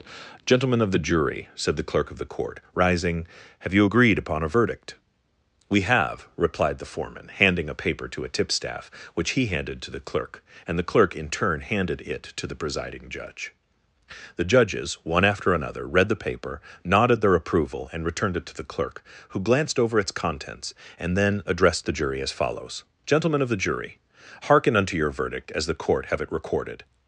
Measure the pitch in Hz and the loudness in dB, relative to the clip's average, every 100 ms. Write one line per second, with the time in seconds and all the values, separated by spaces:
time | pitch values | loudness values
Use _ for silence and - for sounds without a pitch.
0 | - - - - - 127 135 117 104 92 | -18 -18 -18 -12 4 4 6 2 4 2
1 | 78 82 67 - - - - 76 80 80 | 2 2 2 -4 -12 -4 -2 -2 -2 -2
2 | 73 - 73 - 60 - _ - 90 87 | -2 -8 -10 -8 -8 -10 _ 0 2 2
3 | 87 85 82 - - _ - 95 104 113 | 0 -4 -8 -16 -20 _ 0 4 4 6
4 | 120 - - 78 80 117 104 - - - | 6 4 0 -2 0 0 0 -4 -12 -20
5 | _ _ _ _ _ _ _ 101 90 123 | _ _ _ _ _ _ _ 0 4 2
6 | 65 55 - - 82 - 78 67 - - | 2 -6 -14 -2 -2 2 0 0 -8 -8
7 | 73 - - - 101 87 73 67 90 73 | -8 -10 -18 2 4 4 -2 -4 -4 -4
8 | 64 - 65 - - - 64 58 - - | -6 -8 -6 -4 -2 -2 -4 -10 -14 -20
9 | - - - - 117 78 71 65 - 69 | -8 -4 -2 -2 0 -2 -6 -10 -10 -12
10 | - 76 62 - _ - - 85 82 131 | -6 -6 -6 -14 _ -14 -4 -4 2 4
11 | 92 78 76 - 107 76 67 104 90 71 | 4 2 -8 -2 -2 -2 -2 -2 -2 -4
12 | - 65 - - 71 71 73 69 64 64 | -6 -10 -8 -10 -10 -6 -6 -6 -8 -12
13 | 62 64 - - - _ _ _ _ _ | -12 -12 -12 -12 -14 _ _ _ _ _
14 | _ - - - 87 127 110 62 67 - | _ -20 -14 -4 4 4 4 0 -6 -8
15 | 82 85 98 101 104 85 62 62 65 85 | 0 2 2 2 0 0 -2 -8 0 2
16 | 101 110 - 62 65 69 - - 87 98 | 2 0 -2 -6 -8 -10 -14 -12 2 4
17 | 123 117 107 87 - 90 69 64 67 82 | 6 4 4 2 2 0 0 -6 -8 -6
18 | 82 - 104 87 - - - - - - | -4 -2 -2 -2 -6 -14 -8 -6 -6 -8
19 | - - - 104 95 131 156 - 113 110 | -20 -20 -10 -4 2 2 2 0 2 2
20 | 95 - 90 71 - 52 - - - - | 0 -4 -4 -4 -10 -12 -14 -16 -20 -8
21 | 85 90 101 101 - 90 92 - - 76 | -2 2 4 2 -2 4 4 4 -4 -2
22 | 71 67 67 - 65 58 65 - _ _ | -2 -2 -6 -2 -4 -4 -10 -14 _ _
23 | - 147 170 147 127 107 87 64 58 - | 0 2 2 0 0 0 0 -4 -6 -16
24 | _ _ - - - 147 147 107 95 82 | _ _ -20 -16 6 6 8 4 2 0
25 | 76 67 64 64 - 82 78 80 - 71 | 0 0 -4 -4 -6 -4 -2 -2 0 0
26 | 69 73 76 82 - 82 - 60 - _ | 0 -4 -2 -6 -2 -4 -4 -12 -16 _